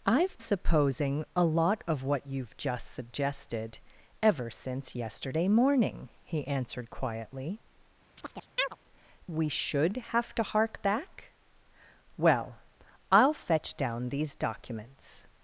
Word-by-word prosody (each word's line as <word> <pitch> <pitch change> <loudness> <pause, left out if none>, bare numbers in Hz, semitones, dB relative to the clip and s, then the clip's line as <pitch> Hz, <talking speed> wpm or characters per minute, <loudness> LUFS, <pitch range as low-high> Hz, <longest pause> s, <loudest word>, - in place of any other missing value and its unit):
"I've 275 - +3
supposing 150 - +2
a 180 - +5
lot 165 +5 +3
of 150 -5 -1
what 140 0 0
you've 135 -4 -6
just 125 -4 -3
suggested 120 -3 -3 0.4
ever 150 - +3
since 130 +3 -3
yesterday 130 - -2
morning," 245 +2 +3
he 155 -5 -4
answered 125 -4 -3
quietly. 130 - -6 1.7
"We 160 -3 -1
should 160 - +2
have 235 -1 -1
to 225 - +2
hark 220 +2 0
back? 215 - -2 0.9
Well, - - +4 0.6
I'll 280 +4 +9
fetch 160 - 0
down 125 -2 -2
these 145 +1 -2
documents." 115 +3 -6
145 Hz, 110 wpm, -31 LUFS, 130-200 Hz, 1.7 s, I'll